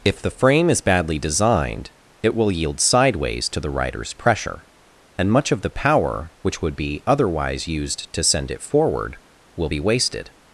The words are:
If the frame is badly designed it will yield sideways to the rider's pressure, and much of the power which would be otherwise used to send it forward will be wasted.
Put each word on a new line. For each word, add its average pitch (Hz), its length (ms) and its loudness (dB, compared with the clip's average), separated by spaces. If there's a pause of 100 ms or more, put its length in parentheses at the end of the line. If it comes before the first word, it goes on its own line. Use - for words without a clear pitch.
If - 180 0
the 92 100 -2
frame 151 380 4
is 131 120 2
badly 82 380 2
designed 76 720 0 (320)
it 110 120 2
will 110 160 2
yield 78 280 -2
sideways 82 720 2
to - 100 -4
the 73 100 -4
rider's 64 440 -4
pressure, - 540 -2 (500)
and 95 140 2
much - 200 2
of 110 100 0
the 87 80 -4
power 78 720 0
which - 200 -4
would 78 140 -2
be 73 300 -6
otherwise 80 640 0
used 73 460 -6
to 82 100 -2
send 69 280 0
it 65 100 -8
forward 78 560 0 (380)
will 80 140 -2
be 76 120 -2
wasted. 107 520 -2 (220)